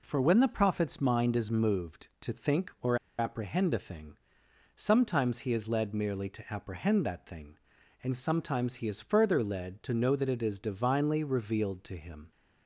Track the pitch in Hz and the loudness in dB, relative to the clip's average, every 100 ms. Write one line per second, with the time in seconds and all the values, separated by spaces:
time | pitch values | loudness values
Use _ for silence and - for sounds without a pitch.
0 | - 143 131 202 262 - 202 - 160 - | -2 2 4 6 4 4 0 2 -2 0
1 | 135 120 120 120 107 113 110 98 85 - | 2 4 2 2 0 2 2 2 -2 -12
2 | - _ - - - 147 185 - 123 120 | -20 _ -10 -4 0 0 -2 -4 -2 -2
3 | _ - 117 - 98 - - 113 - 85 | _ -4 -4 -4 -4 0 0 0 -4 -12
4 | 78 - _ _ _ _ _ - - 226 | -14 -20 _ _ _ _ _ -6 2 4
5 | 240 156 123 113 131 117 104 113 110 107 | 4 2 2 0 0 -2 0 0 0 0
6 | 104 98 98 - - 104 - 90 190 214 | -2 -2 -4 -8 -8 -8 -8 -4 2 2
7 | 120 87 - 82 76 - _ _ _ _ | 0 -4 -10 -14 -14 -20 _ _ _ _
8 | 127 127 - 165 - 131 123 - 110 98 | -6 -2 0 -2 0 -2 -2 -2 -4 -4
9 | - 208 220 160 104 98 90 95 - 117 | 2 2 4 2 0 -2 -6 -10 -4 0
10 | 123 139 135 120 113 98 110 98 123 139 | 2 2 0 0 -2 -2 -6 -2 0 2
11 | 147 151 151 127 104 110 101 92 - 90 | 2 0 0 -2 0 0 0 -4 -10 -10
12 | 82 76 76 _ _ _ | -10 -14 -16 _ _ _